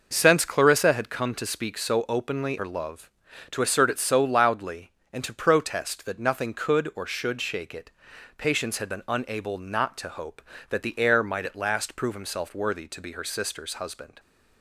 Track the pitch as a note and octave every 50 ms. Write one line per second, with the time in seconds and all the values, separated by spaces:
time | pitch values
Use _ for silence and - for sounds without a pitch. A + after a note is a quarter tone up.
0 | _ _ - - - D#3+ E3+ E3 - - - - C#3 D3 D3 - - E3+ C3 A#2
1 | G#2+ - - - B2+ B2 A#2 - A2+ - - - A#2 G#2+ G2+ - - - A#2 A2+
2 | A#2 - A#2 B2 B2 - C#3 C#3 C3+ C3+ C3+ F#2+ G2 F2+ F2+ F2+ D#2 D#2 D#2+ -
3 | - _ _ _ _ _ - - - - - - B2 - - D3+ C3+ B2 A2+ -
4 | - - C3+ C3 C#3 C3 B2 A#2+ A#2+ A#2 A2+ G#2 G2+ F2+ E2+ E2+ F2 _ _ _
5 | _ _ - B2 - - A2+ - - E3+ D#3+ D#3 - - - F2+ D2+ - - -
6 | - - F#2+ G#2+ A2+ B2+ C3 - B2+ A#2 G#2+ - - - D3+ D3+ D3+ D3+ - -
7 | F#2 - - - - A#2+ A#2+ B2 - - - F#2+ E2 _ - E2 - - _ _
8 | _ - - - - - _ - - D3+ D3 - - A#2 - - A2 F#2+ G2 G2
9 | - - A#2 A#2+ B2 - A2 G#2+ G2 G#2 G2 F#2+ F#2 F#2+ G#2 A2 B2 - - -
10 | - F2 - - E2 D#2 - - _ - - - - _ - G#2 - A#2 - -
11 | A#2 A#2+ A#2 A#2 A2 G2+ F#2+ G2 F#2+ F#2 - G2+ G2+ G#2 G#2+ G#2 - - - -
12 | B2+ A#2+ G#2 G2+ G2 - - F#2 E2+ - - G2 G#2 G#2+ G2 F2 D#2+ - - -
13 | F2 F2 D#2+ F2 F2 - - A2 G#2 - - - D#2 - - - F#2 F2 - -
14 | - - _ - _ _ _ _ _ _ _ _